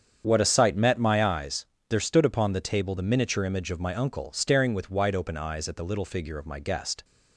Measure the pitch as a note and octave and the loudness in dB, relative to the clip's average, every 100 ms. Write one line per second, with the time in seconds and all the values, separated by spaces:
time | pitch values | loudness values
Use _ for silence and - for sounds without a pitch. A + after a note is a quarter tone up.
0 | _ _ A2 A2 G#2 - A2+ F2 A#2+ A#2+ | _ _ 2 4 4 6 4 4 2 4
1 | A2+ G#2+ G#2 E2 C#2+ - - _ _ A2 | 2 4 2 0 -4 -10 -12 _ _ -2
2 | - E3 D3 A#2 G#2 F#2 - G#2 F#2 F#2 | 4 4 4 2 0 0 -2 -2 -2 -2
3 | F#2 B2+ A#2+ - F#2+ F#2+ F2+ E2+ F2+ F2+ | 0 0 0 -2 -2 -2 -4 -4 -4 -2
4 | C3+ - C2+ - - C#3 B2+ G2+ - G2 | -4 -4 -8 -6 2 2 2 -2 -2 0
5 | G2+ F#2+ E2+ D#2 D#2 D#2 D#2 E2 E2+ G2+ | 0 0 -4 -6 -6 -6 -8 -8 -4 -4
6 | F2+ F#2 D#2 D2+ D#2 C#2+ D#2 E2+ - - | -4 -6 -6 -8 -8 -8 -4 -6 -6 -10
7 | _ _ _ | _ _ _